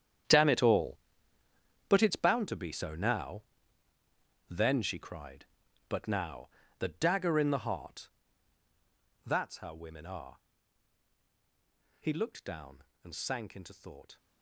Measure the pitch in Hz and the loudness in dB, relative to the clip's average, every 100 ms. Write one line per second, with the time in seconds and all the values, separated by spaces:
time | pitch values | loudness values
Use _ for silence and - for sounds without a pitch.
0 | _ _ _ 151 156 123 120 101 71 - | _ _ _ 6 8 6 6 6 2 -10
1 | _ _ _ _ _ _ _ _ _ 196 | _ _ _ _ _ _ _ _ _ 4
2 | 220 - 170 240 220 90 85 - 80 78 | 4 4 2 2 -2 -4 -6 -6 -6 -2
3 | 104 110 67 98 _ _ _ _ _ _ | 0 0 -4 -10 _ _ _ _ _ _
4 | _ _ _ _ _ 87 113 135 101 - | _ _ _ _ _ 0 2 2 -2 -8
5 | - 82 71 67 - _ _ _ _ 98 | -10 -12 -12 -16 -20 _ _ _ _ -6
6 | - 101 82 65 67 _ _ _ 92 - | -2 -2 -2 -10 -16 _ _ _ -8 0
7 | 165 190 175 151 147 139 110 85 69 - | 0 2 2 2 2 0 -2 -6 -6 -18
8 | - _ _ _ _ _ _ _ _ _ | -20 _ _ _ _ _ _ _ _ _
9 | _ _ 117 165 - - 90 80 82 80 | _ _ -4 -4 -4 -10 -12 -12 -12 -12
10 | 82 90 65 - _ _ _ _ _ _ | -10 -10 -12 -18 _ _ _ _ _ _
11 | _ _ _ _ _ _ _ _ _ _ | _ _ _ _ _ _ _ _ _ _
12 | - 151 226 - - 80 69 71 - _ | -4 -2 -4 -6 -10 -10 -12 -18 -20 _
13 | 87 80 - 127 104 98 90 95 90 71 | -14 -10 -6 -6 -6 -12 -16 -16 -16 -16
14 | - - _ _ | -20 -20 _ _